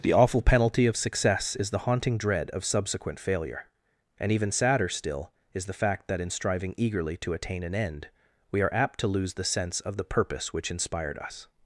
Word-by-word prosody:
The - - +4
awful 125 0 +7
penalty 125 +1 +5
of 115 - +1
success - - +2
is 100 -1 -2
the 100 - -1
haunting 125 +2 +1
dread 105 -2 0
of 95 0 -5
subsequent 105 -1 -1
failure, 95 -5 -3 0.5
and 100 - 0
even 105 -2 +1
sadder 125 -4 +4
still - - -5 0.2
is 95 0 -5
the 95 - -6
fact 100 -1 -1
that 95 -2 -2
in 90 0 -5
striving 95 +1 -2
eagerly 100 -8 -1
to 90 - -4
attain 90 +2 -6
an 85 +2 -5
end, 85 -9 -3 0.4
we - - +2
are - - +2
apt - - +1
to - - +2
lose 95 -1 -1
the 95 - -5
sense 90 -1 0
of 105 -1 -7
the 95 - -2
purpose - - -1
which - - -4
inspired 85 -4 -3
us. - - -11
95 Hz, 205 wpm, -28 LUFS, 90-110 Hz, 0.5 s, awful